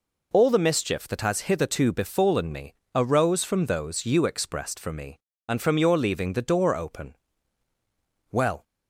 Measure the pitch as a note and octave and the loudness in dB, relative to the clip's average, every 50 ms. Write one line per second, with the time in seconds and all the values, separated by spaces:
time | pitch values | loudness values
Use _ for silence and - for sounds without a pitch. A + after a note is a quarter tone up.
0 | _ _ _ _ _ _ - F#3 A#3 C4+ A#3+ G#3+ E3 D#3+ D#3 - - - E2 - | _ _ _ _ _ _ 4 4 6 6 4 4 2 2 0 0 -2 -4 -4 -6
1 | - - G2+ - A2 G#2+ G#2 - - - F#3+ D#3 D3 - - - C#3+ A#2 F2+ - | -4 -8 -8 -2 -2 -2 -2 -2 -2 -2 0 0 0 -2 2 2 2 2 2 0
2 | G2 - - - F#3+ G3 F3 A2 E2+ D#2+ D2 C#2 C#2+ - _ _ _ _ - C3 | -4 -2 0 2 2 2 2 2 -2 -2 -6 -8 -12 -14 _ _ _ _ -2 -2
3 | B2 B2 C#3+ D3+ D#3+ E3+ F3+ F3 - - G3+ F#3+ F3 B2 F2+ D#2+ D2+ D#2 - - | 0 4 4 4 4 4 2 -2 -2 -2 0 -2 0 0 -2 -2 -2 -6 -8 -6
4 | - A#2 B2 E3+ C#3+ G2+ - - - - - D2 C#2 - - - - F2 D#2+ D2+ | -2 0 2 2 2 2 -2 -4 -8 -6 -6 -8 -6 -8 -10 -8 -8 -8 -8 -8
5 | C#2+ C#2 - _ _ _ _ _ _ - A#2 A#2 - D#3+ D#3 D#3 D#3 E3 F3 D#3+ | -10 -12 -14 _ _ _ _ _ _ -6 -6 -2 0 0 2 4 4 4 4 2
6 | B2+ G#2 F#2+ E2 F#2 F#2 F#2 B2 A#2+ - E3+ F3+ F#3 E3+ - - E2+ D#2 - - | 2 0 0 0 -2 -2 -2 -4 0 0 0 2 2 2 0 -2 -4 -8 -10 -12
7 | D2+ C2 - _ _ _ _ _ _ _ _ _ _ _ _ _ _ _ _ _ | -14 -14 -16 _ _ _ _ _ _ _ _ _ _ _ _ _ _ _ _ _
8 | _ _ _ _ _ _ - A2+ C3 A2+ E2+ D2 _ _ _ _ _ | _ _ _ _ _ _ -2 0 0 0 -2 -6 _ _ _ _ _